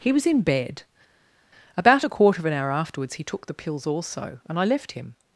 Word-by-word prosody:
He 255 - +2
was 290 +1 +2
in 310 -7 +4
bed. 135 - -1 1.0
About 260 +10 +7
a - - 0
quarter 205 -6 +4
of - - -10
an 160 - 0
hour 135 -1 -2
afterwards 140 -3 -4
he 155 - -10
took - - -9
the 165 - -9
pills 150 -3 -8
also, 150 -4 -6
and 160 - -7
I 185 - +1
left 270 +6 -1
him. - - -14
165 Hz, 225 wpm, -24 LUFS, 150-240 Hz, 1.0 s, About